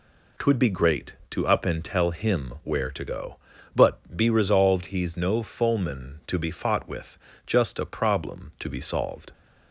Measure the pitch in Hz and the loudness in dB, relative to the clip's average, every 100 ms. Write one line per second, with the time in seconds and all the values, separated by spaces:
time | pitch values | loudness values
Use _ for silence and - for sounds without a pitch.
0 | _ _ _ _ - 131 120 90 85 73 | _ _ _ _ 0 2 2 4 2 2
1 | - - - - 76 98 98 82 - 92 | -6 -18 -8 -4 0 2 0 -2 -2 0
2 | 85 85 107 85 65 64 78 73 65 69 | 0 0 -2 -2 -4 -10 -4 -4 -4 -6
3 | 71 57 50 - _ - - - 117 - | -8 -8 -8 -14 _ -20 -6 6 6 6
4 | - 85 113 113 98 98 98 92 90 92 | -12 0 2 4 4 6 6 4 0 -2
5 | 90 85 87 113 110 - 117 113 85 67 | -2 -2 0 -2 -4 -2 0 2 -2 -4
6 | 64 76 - 92 80 76 113 107 - 62 | -12 -12 -4 -4 -4 -4 -2 -2 -4 -10
7 | - - - - - 123 117 - - - | -10 -20 -20 -20 0 2 2 -2 -8 -2
8 | 113 98 50 50 - _ - 65 - 78 | 0 0 -2 -12 -16 _ -8 -4 -2 -2
9 | 50 50 - - _ _ _ | -4 -8 -16 -20 _ _ _